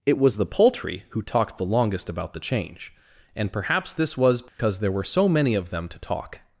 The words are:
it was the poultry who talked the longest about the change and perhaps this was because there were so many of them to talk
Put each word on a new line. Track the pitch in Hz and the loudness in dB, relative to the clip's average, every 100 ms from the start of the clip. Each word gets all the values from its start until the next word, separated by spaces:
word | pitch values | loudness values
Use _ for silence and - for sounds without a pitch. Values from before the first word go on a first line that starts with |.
it | - 139 | 2 4
was | 135 104 | 4 4
the | 101 | -2
poultry | - 233 - 85 82 - | 6 4 4 -8 -8 -8
who | 110 | -8
talked | 107 120 107 - | -2 0 0 -2
the | |
longest | 92 113 113 95 - | 0 2 2 -2 -6
about | 87 85 | -6 -8
the | 80 | -8
change | - 120 82 - - - _ - _ | -4 -4 -4 -12 -18 -20 _ -20 _
and | - 101 | -6 -4
perhaps | 107 - 170 - | -4 -2 -2 -2
this | - 160 - | -4 -4 2
was | 127 123 | 2 2
because | - - 113 95 | -4 -2 -2 0
there | 104 | -2
were | 95 | 0
so | 95 185 196 | 0 2 4
many | 156 139 | 4 2
of | 107 90 | 0 -2
them | 87 85 | -8 -8
to | - | -12
talk | - 82 - - _ _ | -6 -6 -6 -16 _ _